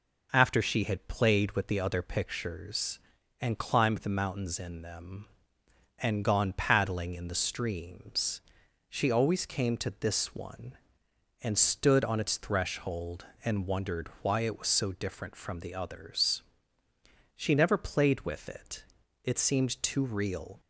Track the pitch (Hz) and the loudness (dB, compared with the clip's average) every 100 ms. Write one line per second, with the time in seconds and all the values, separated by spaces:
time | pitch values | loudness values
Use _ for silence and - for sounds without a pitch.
0 | _ _ _ 131 127 120 - 117 98 95 | _ _ _ 4 6 4 2 0 0 -2
1 | - - 113 104 101 - - 101 92 92 | -4 2 6 6 4 -2 0 0 0 -2
2 | - - 101 - 87 85 95 107 - - | -2 -4 -2 -6 -6 -8 -8 -6 -6 -8
3 | _ _ _ _ 123 107 - 127 110 104 | _ _ _ _ -4 -2 2 6 6 2
4 | 104 98 98 98 92 82 90 85 82 85 | -2 -2 -2 -2 -6 -6 -8 -10 -10 -12
5 | 85 95 104 _ _ _ _ _ _ _ | -12 -12 -14 _ _ _ _ _ _ _
6 | 120 104 104 101 98 - - 113 98 90 | 0 2 2 2 2 -2 4 4 4 -2
7 | 87 87 85 87 - - 117 90 85 90 | -4 -6 -6 -4 -4 -2 -4 -4 -8 -16
8 | - - - - _ _ _ _ _ - | -6 -4 -4 -6 _ _ _ _ _ -2
9 | 117 113 139 180 - - 120 117 123 - | 2 4 4 2 -2 -2 0 0 -4 -2
10 | 110 - - - 98 - 123 - _ _ | -2 0 -4 -8 -12 -12 -14 -16 _ _
11 | _ _ _ _ 120 104 - - 147 135 | _ _ _ _ -2 2 2 4 4 4
12 | 113 110 107 - - 98 90 - 98 85 | 4 -2 -2 -4 0 0 0 -4 -6 -6
13 | 85 87 - - 120 104 92 95 98 85 | -6 -10 -14 -8 -4 -2 0 -2 -2 -4
14 | 80 - 98 110 113 104 - - 101 92 | -6 -4 0 0 -2 -4 -2 0 -2 -4
15 | 98 - 92 - - 87 87 92 90 87 | -8 -8 -14 -10 -10 -8 -8 -6 -8 -8
16 | - - - - _ _ _ _ _ _ | -10 -2 -2 -2 _ _ _ _ _ _
17 | _ _ _ _ - 143 175 208 - - | _ _ _ _ 2 4 4 2 0 2
18 | 143 135 82 73 - - - - - _ | 4 4 -2 -6 -10 -14 -12 -16 -16 _
19 | _ _ - 123 - 139 131 - - 139 | _ _ -4 -2 2 2 2 0 -2 0
20 | 131 101 101 87 78 - | 0 0 -2 -4 -8 -14